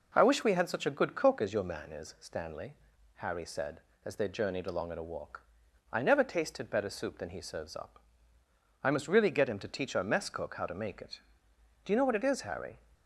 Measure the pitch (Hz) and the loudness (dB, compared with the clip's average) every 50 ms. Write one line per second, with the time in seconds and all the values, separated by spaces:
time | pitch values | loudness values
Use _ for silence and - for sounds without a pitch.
0 | _ _ - - 185 240 285 - - 233 185 175 180 165 - 170 - 151 139 - | _ _ 6 6 8 8 6 4 2 2 2 2 2 0 -2 -2 -2 -4 2 2
1 | 180 - - - - 269 269 - 110 95 104 107 95 90 82 76 76 76 78 76 | 0 0 2 4 4 4 6 4 -2 0 0 0 0 -2 -6 -8 -8 -10 -10 -10
2 | 78 - - _ - - - 101 82 80 78 76 92 131 147 _ - - _ _ | -12 -12 -16 _ -20 -8 -8 -6 -6 -6 -8 -10 -10 -12 -14 _ -20 -20 _ _
3 | - - _ - - 98 87 87 80 - - - 73 73 82 - _ _ _ _ | -20 -20 _ -8 -4 -4 -4 -4 -6 -6 -6 -6 -6 -6 -8 -12 _ _ _ _
4 | _ 98 92 - 107 95 90 - 107 98 92 92 87 95 87 85 82 85 85 82 | _ -10 -2 -2 -2 -2 0 -2 -2 0 0 -2 -4 -4 -4 -4 -4 -4 -6 -8
5 | 82 85 82 73 73 - - - _ _ _ _ _ _ _ _ _ _ - 110 | -6 -6 -8 -10 -10 -12 -16 -20 _ _ _ _ _ _ _ _ _ _ -2 0
6 | 131 202 277 285 254 - - 175 156 - - - 123 - 110 107 98 98 - - | 4 4 4 4 4 2 0 -2 -2 -2 -6 -10 -8 -2 -2 -2 -2 -2 -6 -4
7 | - 101 - - 95 87 87 87 - - - 82 78 78 - - - - _ - | -6 -6 -6 -6 -8 -8 -8 -10 -10 -8 -8 -8 -8 -8 -10 -12 -12 -12 _ -20
8 | _ _ _ _ _ _ _ _ _ _ _ _ _ _ _ _ - 127 147 139 | _ _ _ _ _ _ _ _ _ _ _ _ _ _ _ _ 0 2 2 2
9 | - - 180 226 214 185 127 151 139 127 107 101 - 101 - - 139 - - 110 | 0 4 4 6 6 6 4 4 4 4 2 -4 -6 -8 -4 -4 -4 0 0 0
10 | 92 101 147 202 - - - - 85 - - - 95 87 85 90 110 101 87 - | 2 2 0 0 0 -4 -4 -6 -6 -6 -4 -6 -6 -6 -4 -6 -6 -8 -8 -10
11 | - - - - _ _ _ _ _ _ _ _ - _ _ _ _ - 202 240 | -14 -16 -16 -20 _ _ _ _ _ _ _ _ -20 _ _ _ _ 0 2 4
12 | 277 262 226 208 240 277 269 - - 98 78 60 62 64 - - _ _ _ _ | 4 2 2 2 2 0 0 0 -4 -6 -6 -6 -8 -10 -12 -16 _ _ _ _
13 | _ | _